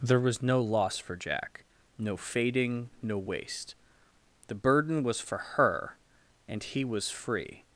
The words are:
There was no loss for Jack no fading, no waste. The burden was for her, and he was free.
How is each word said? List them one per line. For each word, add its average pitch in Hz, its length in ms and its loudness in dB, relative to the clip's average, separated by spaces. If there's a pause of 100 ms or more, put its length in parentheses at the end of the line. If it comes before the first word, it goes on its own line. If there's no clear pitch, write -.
There 127 160 6
was 123 220 2
no 127 200 4
loss 107 360 2
for - 180 -8
Jack - 460 -6 (380)
no 104 180 -2
fading, 120 720 0 (160)
no 107 160 0
waste. - 560 -6 (720)
The 113 80 -6
burden 147 480 4
was 117 160 0
for - 180 -6 (180)
her, 110 420 2 (520)
and 110 140 -6
he 135 200 -4
was 110 280 -2
free. - 540 -6 (100)